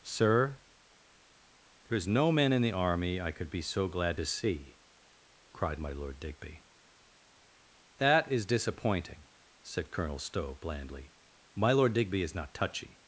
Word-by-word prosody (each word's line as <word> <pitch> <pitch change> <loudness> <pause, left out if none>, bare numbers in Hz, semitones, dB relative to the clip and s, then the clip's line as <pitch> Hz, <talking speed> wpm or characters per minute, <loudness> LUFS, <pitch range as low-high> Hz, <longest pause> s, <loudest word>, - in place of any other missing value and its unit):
"Sir, 120 +5 +3 1.3
there - - -1
Is 95 -3 -4
no 135 +11 +4
man 145 -4 +5
in 130 -1 +4
the 115 -1 +3
army 90 -1 0
I 85 -2 -3
could - - -9
be - - -5
so 95 -1 -1
glad 90 -2 -1
to - - -4
see," 70 -2 -3 0.7
cried 75 0 -3
my 75 -2 -6
Lord 70 -1 -9
Digby. 75 -1 -12 1.3
"That 150 +2 +6
is 120 -5 +1
disappointing," 105 -5 -1 0.4
said - - -6
Colonel 75 -5 -4
Stow 65 -1 -5
blandly. 70 -3 -10 0.4
My 110 +5 +4
Lord 130 -4 +5
Digby 100 -5 +1
is 80 -2 -5
not - - -8
touchy. - - -4
95 Hz, 145 wpm, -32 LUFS, 80-120 Hz, 1.3 s, That